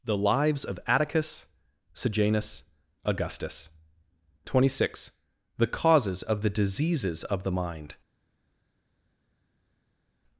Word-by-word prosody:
The 110 -4 -1
Lives 140 +9 +2
of - - -6
Atticus, 155 +1 +1 0.5
Sejanus, 105 0 0 0.4
Augustus. 80 - -3 0.8
Twenty 135 0 +4
six. - - -3 0.5
The 115 - +3
Causes 120 - +3
of 110 -2 -2
the 105 - +2
Diseases 100 - +2
of 95 -2 -3
the 95 - -2
Mind. 85 -4 -5
105 Hz, 90 wpm, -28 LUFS, 95-140 Hz, 0.8 s, Twenty